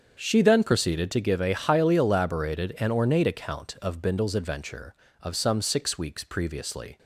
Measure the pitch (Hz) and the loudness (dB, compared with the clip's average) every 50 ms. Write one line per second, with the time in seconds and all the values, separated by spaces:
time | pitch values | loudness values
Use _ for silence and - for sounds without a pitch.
0 | _ _ _ - - - - 226 196 214 220 226 220 - 120 - - 92 82 78 | _ _ _ -10 -4 2 4 6 8 8 6 6 4 2 2 2 2 0 0 0
1 | 87 92 - 123 101 104 95 90 92 92 95 - - - 151 160 160 165 170 170 | -2 -2 -2 -2 2 2 0 2 2 0 -2 0 2 2 4 4 4 4 4 4
2 | 135 104 104 92 92 87 85 80 78 76 78 82 90 95 - - 110 113 117 117 | 4 4 4 2 2 0 -2 -4 -2 -2 -2 -4 -4 -6 -4 -4 -2 0 0 2
3 | 117 120 147 170 - 98 - - - - - - - - - - - 95 87 85 | 2 2 2 2 2 0 -2 -4 -8 -8 -8 -8 -10 -16 -16 -6 -6 -6 -6 -2
4 | - 92 92 95 110 104 95 104 87 82 71 71 73 - - - - - - _ | -2 -2 0 0 -2 0 -2 -2 -4 -4 -8 -8 -10 -12 -14 -14 -14 -16 -20 _
5 | _ _ _ _ - 90 85 - - 117 110 110 98 - - - - - - - | _ _ _ _ -10 -6 -6 0 0 0 0 0 -2 -2 -2 -2 -2 -4 -6 -4
6 | 85 73 - - - _ - 95 87 78 76 69 - - - 62 60 60 - _ | -6 -8 -8 -12 -14 _ -4 -4 -4 -4 -4 -8 -10 -10 -10 -10 -12 -14 -16 _
7 | _ | _